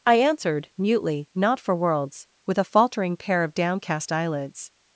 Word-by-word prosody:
I 240 Hz, -1 st, +8 dB
answered, 220 Hz, -, +1 dB
mutely, 190 Hz, -8 st, 0 dB
"Not 210 Hz, +7 st, +2 dB
for 190 Hz, -, -1 dB
worlds," 155 Hz, -5 st, -2 dB, 0.2 s
with 190 Hz, -, -1 dB
a 195 Hz, -, +4 dB
faltering 210 Hz, -4 st, +2 dB
pair 180 Hz, -1 st, 0 dB
of 160 Hz, -2 st, -4 dB
downcast 175 Hz, -3 st, -2 dB
eyelids. 160 Hz, -4 st, -4 dB
180 Hz, 160 wpm, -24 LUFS, 155-205 Hz, 0.2 s, I